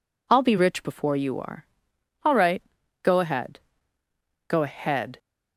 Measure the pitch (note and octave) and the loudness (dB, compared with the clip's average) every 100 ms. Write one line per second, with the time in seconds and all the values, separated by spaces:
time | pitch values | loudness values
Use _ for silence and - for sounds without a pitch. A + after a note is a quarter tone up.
0 | _ _ _ B3 C4 G3+ F3+ - - - | _ _ _ 2 4 2 2 0 -10 -6
1 | D3 C#3+ C#3 A#2+ - - _ _ _ _ | -4 -2 -4 -6 -10 -14 _ _ _ _
2 | _ _ D#4 B3+ F3 F#3 _ _ _ _ | _ _ 0 2 2 0 _ _ _ _
3 | - F3+ E3+ C3 - - _ _ _ _ | 0 2 0 -4 -6 -16 _ _ _ _
4 | _ _ _ _ _ E3 C#3 - E3 C3+ | _ _ _ _ _ -2 -2 -6 -4 -4
5 | A2+ B2+ _ _ _ | -6 -14 _ _ _